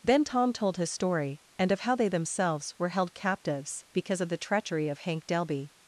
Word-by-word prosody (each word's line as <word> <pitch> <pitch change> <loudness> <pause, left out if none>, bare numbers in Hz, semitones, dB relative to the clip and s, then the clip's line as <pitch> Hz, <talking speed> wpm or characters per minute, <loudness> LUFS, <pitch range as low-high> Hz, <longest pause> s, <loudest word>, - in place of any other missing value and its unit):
Then 270 +5 +7
Tom 250 -3 +3
told 195 -5 0
his 170 -3 0
story, 155 -6 -1 0.2
and 185 +1 +4
of 195 - +2
how 250 +2 +3
they 235 -5 +3
themselves 165 -3 0
were 175 0 +1
held 180 0 -1
captives 160 -7 -2
because 190 0 -1
of 180 - 0
the 170 -1 -2
treachery 170 -5 0
of 145 -1 -5
Hank 160 -4 -4
Delby. 155 -5 -1
180 Hz, 205 wpm, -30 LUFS, 160-200 Hz, 0.2 s, Then